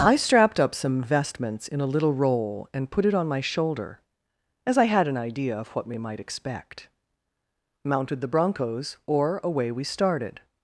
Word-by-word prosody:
I - - +8
strapped 240 -6 +6
up 140 - +4
some 130 -2 -1
vestments 120 -5 -2
in 145 -1 -4
a - - 0
little 150 +2 +2
roll 115 -6 0
and 135 -1 -5
put 200 - 0
it 210 0 +4
on 175 -4 +1
my 135 -2 -2
shoulder, 160 +2 -2 0.7
as 255 +2 +2
I 240 - +8
had 195 -7 +4
an 135 -3 -2
idea 120 +1 -3
of 110 +1 -10
what - - -3
we 120 0 -8
might 110 -2 -8
expect, - - -9 1.0
mounted 135 -1 -1
the - - -1
broncos, 135 - -1
or 150 +6 +1
away 140 -9 -1
we 130 +3 -5
started. 150 - -1
140 Hz, 180 wpm, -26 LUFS, 120-165 Hz, 1.0 s, I